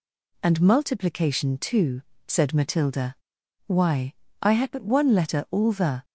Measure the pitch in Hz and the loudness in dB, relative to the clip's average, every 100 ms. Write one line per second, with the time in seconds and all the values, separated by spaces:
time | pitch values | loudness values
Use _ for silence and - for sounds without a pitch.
0 | _ _ _ _ 175 165 180 247 294 240 | _ _ _ _ 0 4 4 4 0 -4
1 | 180 - 160 135 135 135 - 240 156 127 | -4 -2 -2 -2 -4 -4 -2 0 0 -2
2 | - - - - 143 151 143 170 143 135 | -10 -20 -6 -2 0 0 0 -2 -2 -2
3 | 127 - _ _ _ _ - 175 175 139 | -6 -8 _ _ _ _ -4 0 2 0
4 | 131 _ - _ 208 220 262 269 196 262 | -4 _ -20 _ 0 0 -2 -6 0 2
5 | 294 202 160 147 143 196 226 196 170 127 | 4 2 2 -4 -2 -2 0 0 -2 -2
6 | _ | _